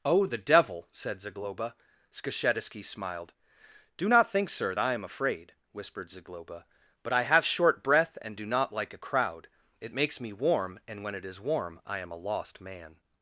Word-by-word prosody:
"Oh, 195 +3 +5
the 120 - -3
devil," 145 - +5
said 95 - -7
Zagloba. 105 +3 -7 0.4
Skshetuski 105 - -2
smiled. 90 -4 -8 0.6
"Do 190 +5 -1
not 235 -1 +8
think, 195 -2 +1
sir, - - -2
I 130 0 +2
am 110 -6 -4
afraid," - - -3 0.2
whispered - - -10
Zagloba, 85 -2 -14 0.4
"but 115 - -4
I 125 0 +5
have 160 +6 +6
short 170 -1 +4
breath 160 +4 +4
and 110 -1 -9
do 105 +1 -9
not 125 +4 0
like - - -4
a - - -14
crowd. 80 0 -1 0.3
It - - -11
makes 145 +3 0
me 115 -4 -8
warm, 100 - 0
and 105 -3 -11
when 105 -1 -5
it 95 - -8
is 95 0 -10
warm 100 - -3
I 100 0 -5
am 90 -2 -9
a 85 - -9
lost 100 +3 -6
man. 90 -4 -15
105 Hz, 185 wpm, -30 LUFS, 95-145 Hz, 0.6 s, not